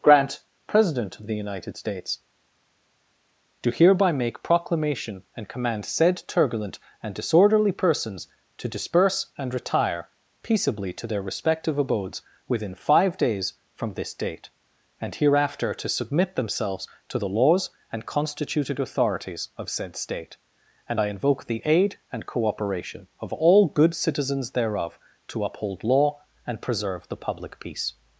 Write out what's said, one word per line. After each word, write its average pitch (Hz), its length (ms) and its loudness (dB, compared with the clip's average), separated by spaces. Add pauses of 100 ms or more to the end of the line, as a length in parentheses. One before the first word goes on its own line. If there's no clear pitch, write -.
Grant, 143 400 6 (240)
President 143 540 0
of 107 80 -12
the 110 80 -2
United 101 420 -8
States, - 420 -6 (1400)
do 120 120 2
hereby 185 380 6
make 123 320 -2
proclamation 151 800 0 (120)
and 110 120 -10
command 117 360 -2
said 180 440 2
turbulent 113 500 0 (240)
and 107 120 -6
disorderly 208 580 4
persons 113 560 -2 (300)
to 120 100 -6
disperse 180 580 0 (100)
and 131 160 -4
retire 113 560 -2 (340)
peaceably 107 520 -2
to - 120 -10
their 104 160 -4
respective 156 560 -2
abodes 117 440 -2 (260)
within 107 260 -2
five 170 420 2
days 107 380 -2 (200)
from 107 200 -6
this 101 200 -6
date, 90 360 -6 (500)
and 107 160 -8
hereafter 143 580 2
to - 140 -8
submit 147 480 -2
themselves 104 520 -4 (200)
to - 100 -4
the 104 100 0
laws 135 420 2 (220)
and 110 140 -8
constituted 147 720 -4
authorities 104 760 -2
of 104 140 -10
said 92 260 -8
State; - 400 -8 (540)
and 117 100 0
I 107 100 2
invoke 135 380 0
the 113 200 -4
aid 180 340 2 (120)
and 110 140 -8
cooperation 101 840 -4 (100)
of 98 120 -8
all 180 360 6
good 160 260 4
citizens 139 580 -4
thereof 107 460 -2 (300)
to 110 160 -4
uphold 98 400 -4
law 139 380 2 (260)
and 113 140 -6
preserve 101 480 -4
the - 80 -6
public 87 420 -8
peace. - 340 -10 (260)